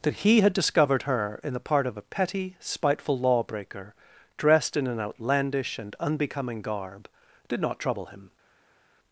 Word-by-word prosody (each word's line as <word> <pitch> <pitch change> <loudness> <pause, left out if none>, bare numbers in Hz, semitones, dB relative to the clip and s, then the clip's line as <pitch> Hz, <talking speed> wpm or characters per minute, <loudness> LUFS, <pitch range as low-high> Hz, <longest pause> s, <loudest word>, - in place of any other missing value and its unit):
That 150 - 0
he 220 +2 +6
had 205 -1 +5
discovered 150 -7 +4
her 110 -7 -2
in 145 - -4
the 125 - -3
part 140 0 +1
of 125 - -4
a 105 - -10
petty, 185 - -3
spiteful 145 -3 -1
lawbreaker, 110 -5 -1 0.4
dressed 155 +1 +4
in 140 -3 0
an 120 -2 -3
outlandish 135 +5 -1
and 105 -2 -10
unbecoming 140 -7 -3
garb, 100 -1 -7 0.4
did - - -3
not - - -2
trouble - - -3
him. 100 -1 -18
135 Hz, 160 wpm, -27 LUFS, 110-150 Hz, 0.4 s, he